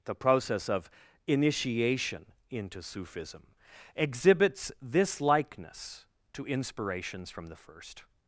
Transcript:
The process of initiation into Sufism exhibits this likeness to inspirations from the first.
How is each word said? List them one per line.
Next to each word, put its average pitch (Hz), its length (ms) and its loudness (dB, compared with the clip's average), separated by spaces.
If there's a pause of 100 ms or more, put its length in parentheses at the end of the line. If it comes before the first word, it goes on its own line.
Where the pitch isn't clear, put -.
The 101 100 -4
process 127 540 2
of 98 200 0 (380)
initiation 131 1040 0 (160)
into 98 320 -8
Sufism - 720 -12 (420)
exhibits 165 840 4
this 143 400 0
likeness - 880 0 (260)
to 139 120 -8
inspirations 98 880 -6
from 85 160 -12
the 80 80 -14
first. - 500 -20 (220)